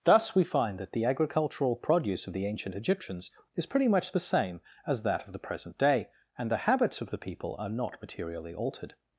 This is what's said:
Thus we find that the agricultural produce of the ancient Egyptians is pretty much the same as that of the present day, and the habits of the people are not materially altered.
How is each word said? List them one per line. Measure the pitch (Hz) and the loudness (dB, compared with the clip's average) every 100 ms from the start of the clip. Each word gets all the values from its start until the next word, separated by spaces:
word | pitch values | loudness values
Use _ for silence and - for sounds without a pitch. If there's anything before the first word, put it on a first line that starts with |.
Thus | - 214 220 | 8 6 6
we | 190 | 2
find | 170 143 113 95 | 2 2 0 -2
that | 98 | -4
the | 113 | 0
agricultural | 113 135 156 160 151 - 135 | 0 2 2 2 0 0 0
produce | 117 - 170 117 92 | 0 2 2 2 -2
of | - | -2
the | 95 | -4
ancient | 101 104 101 | -2 -4 -6
Egyptians | 92 113 190 - 90 - _ _ | -4 -2 -2 -2 -10 -10 _ _
is | - | -8
pretty | - 277 262 | -2 2 4
much | 196 - | 2 2
the | 185 | -2
same | - 170 95 87 _ - - | 2 2 0 -6 _ -12 -4
as | 123 | -2
that | 104 85 101 | 0 -2 -4
of | |
the | 95 | -12
present | - 85 87 - | -8 -8 -8 2
day, | 139 127 95 _ _ - | 4 4 0 _ _ -8
and | 117 | -2
the | 107 | 0
habits | - 254 247 - | 2 2 2 -2
of | 113 | -6
the | 104 | -6
people | 98 87 - - | -8 -6 -6 -6
are | 104 | -6
not | 113 117 - | -4 -4 -8
materially | - - 82 85 82 | -12 -8 -6 -6 -8
altered. | 85 123 - - - _ | -4 -6 -6 -12 -14 _